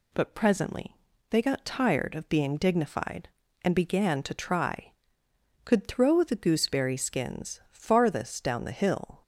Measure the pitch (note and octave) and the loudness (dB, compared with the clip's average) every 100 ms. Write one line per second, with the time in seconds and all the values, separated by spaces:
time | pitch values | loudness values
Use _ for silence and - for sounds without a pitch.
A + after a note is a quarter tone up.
0 | _ - - - G#3+ G3 - - - _ | _ -4 -4 0 2 2 -2 -6 -12 _
1 | _ _ _ A3 C4+ C4+ - - B3 D3 | _ _ _ 0 0 -4 -6 -2 2 2
2 | - D#3 - D#3 C#3 D3 F#3 F3 D3 - | -2 -8 0 0 0 2 2 2 -2 -4
3 | - - - _ _ _ F3+ F3 E3+ F#3 | -6 -8 -14 _ _ _ 0 2 2 0
4 | G#3 C#3 - - - F3+ C3+ G1+ - _ | 2 0 -2 -8 -4 -2 -2 -4 -14 _
5 | _ _ _ _ _ _ - A3 - - | _ _ _ _ _ _ 0 0 0 2
6 | B3+ E4 E4 A3+ F3 D#3 - C#3 C3 C3 | 4 4 2 0 0 0 0 0 -2 -4
7 | - C3 - - - - _ - - A3+ | -4 -4 -6 -8 -12 -14 _ -20 2 4
8 | A#3+ C#3 A2+ - C#3 A#2+ B2 A#2+ G3 C#3+ | 4 0 -8 -6 -4 -4 -6 -2 0 0
9 | - - | -6 -20